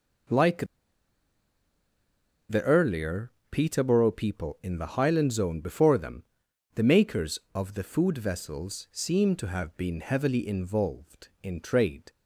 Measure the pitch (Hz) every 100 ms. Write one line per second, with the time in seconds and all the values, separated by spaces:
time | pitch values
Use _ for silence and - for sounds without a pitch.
0 | _ _ _ 120 170 175 - _ _ _
1 | _ _ _ _ _ _ _ _ _ _
2 | _ _ _ _ - 107 127 160 151 82
3 | 78 92 120 _ _ - 156 - 131 117
4 | 113 - 107 - 78 - 92 85 78 -
5 | 139 165 147 110 92 82 76 - 156 123
6 | 67 60 - _ _ _ _ - 117 185
7 | 214 - 78 - _ 98 98 104 - -
8 | 185 139 104 87 - 73 92 - - -
9 | - 180 101 92 95 90 80 - 90 82
10 | - 135 143 123 104 98 90 107 92 67
11 | - - - _ 95 85 - 127 101 69
12 | - _